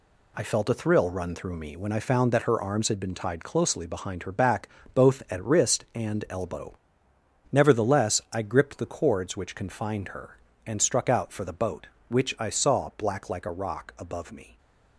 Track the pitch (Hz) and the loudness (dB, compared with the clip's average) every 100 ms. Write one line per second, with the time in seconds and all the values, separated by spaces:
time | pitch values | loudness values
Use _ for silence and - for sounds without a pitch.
0 | _ _ _ - 110 110 104 120 156 170 | _ _ _ -12 -2 -2 0 -2 4 4
1 | 87 90 85 87 95 85 76 78 104 110 | 4 -2 -6 -6 -6 -8 -10 -8 -4 -4
2 | - 127 123 113 - 117 98 104 110 101 | 2 2 4 2 2 0 0 -2 -2 -2
3 | 98 87 95 85 - 160 170 - 82 90 | -4 -6 -6 -8 -4 -2 0 -4 -6 -8
4 | 101 90 - 95 127 107 - - - - | -8 -8 -6 2 2 2 -4 -20 -2 6
5 | 131 131 - 92 98 165 120 - - 117 | 6 6 -8 -8 2 4 4 0 -4 -6
6 | 110 107 - 92 90 73 - - _ _ | -4 -4 -6 -8 -6 -8 -10 -16 _ _
7 | _ _ _ _ _ 135 147 117 110 143 | _ _ _ _ _ 4 6 6 6 4
8 | 110 - _ 117 104 123 143 - 117 - | 4 0 _ -6 2 2 2 -4 -10 0
9 | 156 98 90 104 92 - 95 - 107 107 | 0 2 -2 -8 -10 -8 -10 -6 -6 -6
10 | 92 - 64 - _ _ - 107 - 127 | -8 -12 -16 -20 _ _ -10 -2 0 0
11 | 127 117 90 - 90 82 113 78 - _ | 2 0 0 -8 -10 -4 -4 -4 -14 _
12 | _ 123 131 - 110 - 147 113 76 - | _ 0 0 -4 -4 0 2 2 -2 -4
13 | 104 101 - 90 90 87 95 - - - | -4 -4 -8 -8 -6 -6 -6 -6 -10 -18
14 | 87 90 - 107 - _ _ _ _ | -10 -10 -10 -16 -20 _ _ _ _